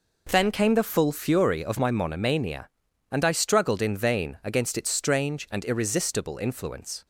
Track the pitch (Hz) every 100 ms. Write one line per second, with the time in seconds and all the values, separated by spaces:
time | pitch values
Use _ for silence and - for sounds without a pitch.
0 | _ _ - 185 202 - 208 226 214 -
1 | 151 147 - 170 156 80 82 113 123 117
2 | 82 80 117 156 98 69 - _ _ _
3 | _ 135 165 160 - 214 156 101 107 98
4 | 117 113 78 71 107 120 117 113 - -
5 | - 139 143 147 - 104 117 117 107 151
6 | - 104 82 67 117 - 78 64 - -